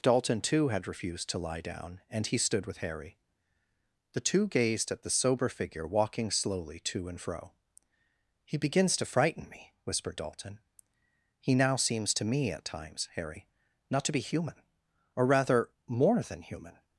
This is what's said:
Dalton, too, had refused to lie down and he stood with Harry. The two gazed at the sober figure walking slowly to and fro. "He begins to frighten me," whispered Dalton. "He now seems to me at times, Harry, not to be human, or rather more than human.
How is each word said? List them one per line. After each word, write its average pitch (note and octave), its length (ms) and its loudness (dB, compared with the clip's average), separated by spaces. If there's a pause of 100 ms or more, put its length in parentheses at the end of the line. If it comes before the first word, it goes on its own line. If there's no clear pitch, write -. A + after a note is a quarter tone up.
Dalton, B2 400 4
too, D#3 280 2
had G2 180 -2
refused E2+ 420 -8
to G2 100 -4
lie E2 220 -6
down E2+ 480 -10
and A2 180 -4
he B2+ 100 0
stood G#2 280 2
with F#2+ 140 -10
Harry. D#2 380 -8 (960)
The C3+ 80 -2
two G3+ 280 2
gazed A2+ 420 2
at - 120 -4
the E2+ 80 -6
sober B2+ 380 2
figure D#2+ 380 -6
walking G#2+ 440 0
slowly E2+ 500 -2
to F2+ 280 -6
and F2 120 -10
fro. - 320 -8 (920)
"He - 100 -4
begins D3+ 400 2
to - 100 -2
frighten - 420 2
me," - 260 -20 (100)
whispered F#2 320 -4
Dalton. G2 440 -10 (760)
"He C3+ 160 2
now C3+ 220 4
seems A2 380 0
to - 100 -2
me A#2+ 260 0
at D#2+ 140 -8
times, D#2+ 500 -10
Harry, E2 320 -8 (420)
not C3+ 180 0
to D#3 60 -2
be C3+ 80 0
human, D3+ 420 -4 (540)
or B2+ 100 4
rather C3 440 4 (160)
more D#3 360 4
than E2 200 -10
human. E2+ 380 -14 (180)